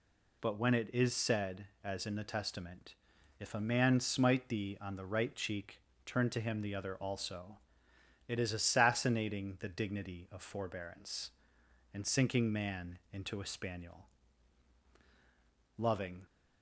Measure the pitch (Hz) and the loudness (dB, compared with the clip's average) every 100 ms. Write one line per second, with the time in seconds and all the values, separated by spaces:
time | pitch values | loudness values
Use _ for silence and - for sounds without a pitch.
0 | _ _ _ _ 117 104 123 120 107 120 | _ _ _ _ -2 2 4 4 2 2
1 | 123 - - 110 95 92 101 _ 101 95 | 2 2 2 2 2 -6 -12 _ -6 -4
2 | 110 104 107 107 104 - 87 90 - - | -2 -4 -2 -4 -4 -6 -10 -12 -18 -20
3 | _ _ _ _ 101 107 107 120 127 127 | _ _ _ _ -8 -4 2 4 6 6
4 | - - 127 127 - 110 98 101 98 95 | 4 4 6 4 2 -2 -2 -4 -6 -6
5 | 95 107 135 - - 104 - - _ _ | -2 0 0 -2 -4 -4 -6 -20 _ _
6 | - 127 123 120 110 107 104 98 95 95 | -2 2 2 2 -2 -2 -2 -4 -6 -6
7 | 98 98 - 90 92 107 _ _ _ - | -4 -4 -6 -8 -12 -18 _ _ _ -20
8 | - _ - 120 113 110 - 127 120 117 | -20 _ -4 0 0 2 2 6 6 6
9 | 131 113 107 104 98 92 101 85 104 101 | 2 2 0 -2 -6 -6 -8 -4 -2 -2
10 | 92 87 87 92 - 101 92 92 85 - | -6 -10 -12 -14 -10 -8 -8 -8 -10 -12
11 | - - - _ _ _ _ _ _ 101 | -10 -10 -10 _ _ _ _ _ _ -6
12 | 104 - 123 123 113 107 101 92 87 87 | 0 2 4 4 2 0 -2 -4 -8 -12
13 | _ 101 95 104 92 - 92 90 85 85 | _ -10 -6 -6 -8 -8 -8 -8 -12 -16
14 | - _ _ _ _ _ _ _ _ _ | -20 _ _ _ _ _ _ _ _ _
15 | _ _ _ _ _ _ _ - 113 104 | _ _ _ _ _ _ _ -2 0 2
16 | 95 90 95 _ _ _ | -2 -8 -16 _ _ _